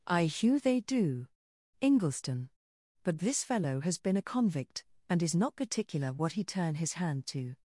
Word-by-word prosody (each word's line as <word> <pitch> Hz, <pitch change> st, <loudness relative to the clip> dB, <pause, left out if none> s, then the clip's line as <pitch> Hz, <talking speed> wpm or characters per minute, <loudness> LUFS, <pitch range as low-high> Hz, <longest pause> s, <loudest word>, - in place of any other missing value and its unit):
"I 175 Hz, -1 st, +4 dB
hew 225 Hz, -, +3 dB
they 255 Hz, -2 st, +3 dB
do, 180 Hz, -, 0 dB, 0.5 s
Ingleston; 140 Hz, -, +2 dB, 0.5 s
but 175 Hz, -4 st, -1 dB
this 240 Hz, +11 st, +2 dB
fellow 160 Hz, -, 0 dB
has 175 Hz, +2 st, 0 dB
been 190 Hz, +2 st, +1 dB
a 195 Hz, -, +1 dB
convict, 195 Hz, -, -1 dB, 0.2 s
and 175 Hz, -2 st, +2 dB
is 170 Hz, -1 st, +1 dB
not 220 Hz, -, +2 dB
particular 205 Hz, -, -2 dB
what 160 Hz, +4 st, -1 dB
he 210 Hz, +4 st, -2 dB
turn 170 Hz, -6 st, -2 dB
his 160 Hz, -2 st, -1 dB
hand 160 Hz, -7 st, -3 dB
to. 130 Hz, -2 st, -5 dB
175 Hz, 170 wpm, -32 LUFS, 145-220 Hz, 0.5 s, I